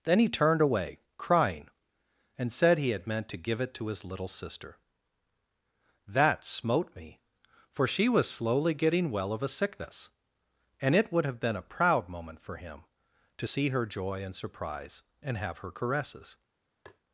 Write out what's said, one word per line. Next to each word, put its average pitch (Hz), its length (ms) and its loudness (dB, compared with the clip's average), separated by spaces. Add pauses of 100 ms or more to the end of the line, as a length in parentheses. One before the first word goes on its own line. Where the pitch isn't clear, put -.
Then 175 160 6
he 226 100 6
turned 160 320 4
away, 101 380 2 (180)
crying, 104 520 2 (680)
and 123 140 -2
said 170 260 6
he 139 120 0
had 98 180 -2
meant 110 220 -2
to - 80 -8
give 113 240 -2
it 127 140 -4
to 110 120 -6
his 107 180 -6
little 95 220 -6
sister. - 500 -10 (1300)
That 127 360 4
smote - 520 -2
me, 78 260 -16 (480)
for - 160 0
she 208 240 2
was 214 200 4
slowly 135 440 0
getting 160 380 0
well 98 200 -2
of 113 120 -2
a 139 40 -2
sickness, - 600 -6 (720)
and 135 140 2
it 214 160 2
would 165 140 2
have 123 140 -4
been 113 160 -2
a 92 60 -6
proud 147 480 0
moment 82 320 -12
for 87 160 -12
him, 80 260 -14 (540)
to 120 100 -2
see 143 240 0
her 127 180 0
joy 98 360 -4
and 92 120 -8
surprise 73 680 -8 (200)
and 131 140 -4
have 92 220 -6
her 90 120 -10
caresses. - 680 -6 (760)